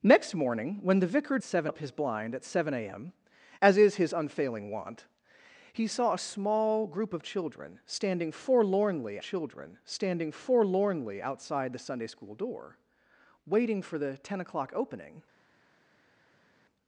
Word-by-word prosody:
Next - - +8
morning, 120 - -2
when 190 0 +5
the 185 - +4
Vicar 275 - +1
seven 170 -6 -1
up 160 - -4
his 145 -4 -8
blind 115 -5 -3
at 130 - -7
seven 160 -5 -1
A 110 -5 -4
M, 100 - -12 0.5
as 200 0 +9
is 205 -1 +8
his 170 -5 +2
unfailing 130 -10 -3
wont, 110 - -10 0.7
he 225 -1 -1
saw 235 +3 +2
a - - -2
small 215 +3 +1
group 205 -1 -4
of 170 - -4
children 170 -1 -7
standing 180 -6 -2
forlornly 195 - +2
children 180 -7 -8
standing 175 -6 -3
forlornly 190 - +2
outside 135 0 -4
the 125 - -9
Sunday 115 -2 -7
school 105 -1 -16
door, - - -9 0.7
waiting 215 -1 +2
for 160 - -7
the 140 -2 -4
ten 190 +7 -7
o'clock 175 - -6
opening! - - -6
175 Hz, 145 wpm, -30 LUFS, 135-205 Hz, 0.7 s, as